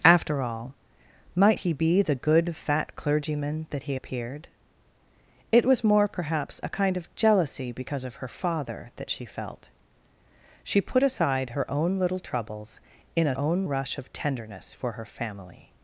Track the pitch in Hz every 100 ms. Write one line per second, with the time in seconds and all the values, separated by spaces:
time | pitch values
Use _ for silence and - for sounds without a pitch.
0 | 165 175 - 147 123 113 123 - _ _
1 | _ - - - 202 208 180 143 160 180
2 | 185 135 - 160 170 160 - 147 - -
3 | 151 151 147 151 147 156 156 143 143 131
4 | - 127 117 147 - _ _ _ _ _
5 | _ _ _ _ _ 226 233 254 214 208
6 | 208 - 151 156 143 - 156 - 196 180
7 | 170 - 220 208 151 - 123 120 127 139
8 | 127 - 123 - 175 165 123 90 117 -
9 | - - 120 - 101 85 - _ _ _
10 | _ _ _ _ - - - 202 - 254
11 | 269 - 151 131 131 127 - 143 165 190
12 | 180 - - 123 110 107 107 - _ -
13 | _ - 156 131 147 180 180 135 135 -
14 | - - 151 127 110 98 - - 123 107
15 | 110 - 113 101 92 104 - _